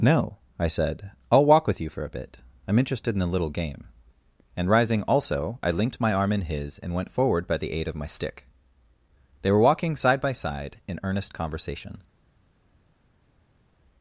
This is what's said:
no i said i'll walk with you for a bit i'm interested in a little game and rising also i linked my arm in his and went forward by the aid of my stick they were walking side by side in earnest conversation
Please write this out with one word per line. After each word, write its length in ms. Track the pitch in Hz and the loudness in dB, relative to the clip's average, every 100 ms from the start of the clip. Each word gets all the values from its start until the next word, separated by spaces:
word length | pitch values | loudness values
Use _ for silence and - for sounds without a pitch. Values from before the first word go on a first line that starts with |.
no 340 | 117 156 - - _ - | 6 4 0 -8 _ -2
i 100 | 85 | -2
said 440 | - 76 73 101 - _ | 0 -2 -2 -12 -20 _
i'll 140 | 127 | 4
walk 220 | 147 156 - | 8 6 6
with 120 | 95 | -2
you 80 | 80 | -6
for 160 | - | -6
a 60 | 76 | -8
bit 300 | - - - - _ - | -8 -12 -18 -20 _ 0
i'm 120 | 107 | 0
interested 360 | 131 127 - | 2 -2 -2
in 60 | 101 | -2
a 60 | 87 | 0
little 240 | 90 80 | 0 -2
game 340 | 73 80 60 - - _ _ _ _ _ - | -4 -8 -10 -18 -20 _ _ _ _ _ -4
and 100 | 90 | 2
rising 360 | 110 113 110 | 2 2 0
also 560 | - 131 - 69 80 123 | 2 0 0 -4 -4 -4
i 80 | - | -2
linked 320 | 85 113 - | 0 -2 0
my 100 | 117 | 0
arm 200 | 92 98 | 2 0
in 100 | 104 | 0
his 380 | 82 76 73 - | -2 -6 -6 -8
and 160 | 90 | -6
went 160 | 87 92 | -4 -4
forward 360 | - 131 85 87 | -2 0 0 0
by 100 | 78 | -4
the 140 | 78 | -2
aid 160 | 80 80 | -4 -4
of 60 | |
my 140 | 76 73 | -6 -8
stick 400 | - - - _ _ _ _ _ _ _ _ _ _ | -6 -8 -8 _ _ _ _ _ _ _ _ _ _
they 80 | 95 | 2
were 80 | 104 | 6
walking 360 | 120 156 170 | 6 4 -2
side 240 | 147 131 131 | 0 2 2
by 120 | 143 | -2
side 460 | 127 85 71 71 - - | -4 -6 -6 -10 -12 -12
in 120 | 92 | -8
earnest 320 | 95 98 - | -4 -4 -4
conversation 680 | - 82 78 - 71 - - _ _ _ _ _ _ _ _ _ _ _ _ _ _ _ _ _ _ _ _ | -6 -6 -6 -8 -10 -12 -18 _ _ _ _ _ _ _ _ _ _ _ _ _ _ _ _ _ _ _ _